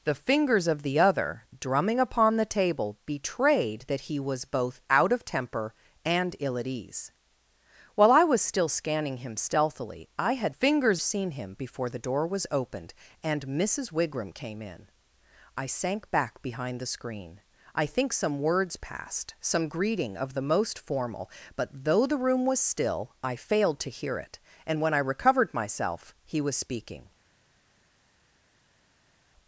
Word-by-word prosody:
The 150 Hz, -1 st, +1 dB
fingers 245 Hz, -, +3 dB
of 155 Hz, -3 st, +1 dB
the 145 Hz, +1 st, 0 dB
other, 185 Hz, -11 st, +3 dB
drumming 145 Hz, -, +1 dB
upon 225 Hz, -3 st, +4 dB
the 220 Hz, -, +3 dB
table, 170 Hz, -, -1 dB
betrayed 145 Hz, -, +1 dB
that 140 Hz, -1 st, -4 dB
he 150 Hz, -2 st, -2 dB
was 135 Hz, -2 st, -4 dB
both 125 Hz, -2 st, -3 dB
out 135 Hz, -, +6 dB
of 245 Hz, -, -1 dB
temper 110 Hz, -4 st, -4 dB, 0.3 s
and 175 Hz, +2 st, +1 dB
ill 135 Hz, -4 st, -2 dB
at 120 Hz, -, -4 dB
ease. 130 Hz, -6 st, -6 dB, 0.8 s
While 210 Hz, +3 st, +8 dB
I 300 Hz, +6 st, +10 dB
was 265 Hz, -, +4 dB
still 180 Hz, -3 st, +2 dB
scanning 155 Hz, -3 st, -1 dB
him 120 Hz, -3 st, -10 dB
stealthily 125 Hz, -, -1 dB
I 235 Hz, +6 st, +2 dB
had 230 Hz, -6 st, -3 dB
fingers 255 Hz, -, +3 dB
seen 195 Hz, +2 st, 0 dB
him 100 Hz, -10 st, -10 dB
before 125 Hz, +1 st, -6 dB
the 125 Hz, -, -8 dB
door 135 Hz, +6 st, -1 dB
was 185 Hz, 0 st, -2 dB
opened, 130 Hz, -4 st, -4 dB, 0.3 s
and 150 Hz, -3 st, -3 dB
Missus 205 Hz, -, 0 dB
Wigram 150 Hz, -, -2 dB
came 110 Hz, -5 st, -10 dB
in. 90 Hz, -5 st, -15 dB, 0.7 s
I 135 Hz, -, -4 dB
sank 185 Hz, -, -2 dB
back 125 Hz, -5 st, -1 dB
behind 125 Hz, -1 st, -6 dB
the 130 Hz, -, -7 dB
screen. 100 Hz, -7 st, -7 dB, 0.3 s
I 155 Hz, -, +2 dB
think 250 Hz, -, -1 dB
some 145 Hz, -2 st, +1 dB
words 175 Hz, +4 st, +1 dB
passed, -, -, -7 dB
some 165 Hz, -1 st, +1 dB
greeting 165 Hz, -, -2 dB
of 135 Hz, 0 st, -6 dB
the 135 Hz, -, -2 dB
most 160 Hz, +11 st, +1 dB
formal, 125 Hz, -7 st, -5 dB, 0.3 s
but 135 Hz, -1 st, -5 dB
though 195 Hz, -, +4 dB
the 300 Hz, +1 st, 0 dB
room 255 Hz, 0 st, +2 dB
was 265 Hz, -1 st, +3 dB
still, -, -, 0 dB
I 130 Hz, -1 st, -2 dB
failed 195 Hz, -, +1 dB
to 135 Hz, -, -4 dB
hear -, -, -5 dB
it, -, -, -13 dB, 0.3 s
and 160 Hz, -1 st, -2 dB
when 160 Hz, 0 st, +2 dB
I 145 Hz, -, +4 dB
recovered 230 Hz, -, +3 dB
myself 105 Hz, -4 st, -4 dB
he 155 Hz, -, -3 dB
was 145 Hz, -2 st, -1 dB
speaking. 125 Hz, -3 st, -5 dB
150 Hz, 160 wpm, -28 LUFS, 125-200 Hz, 0.8 s, I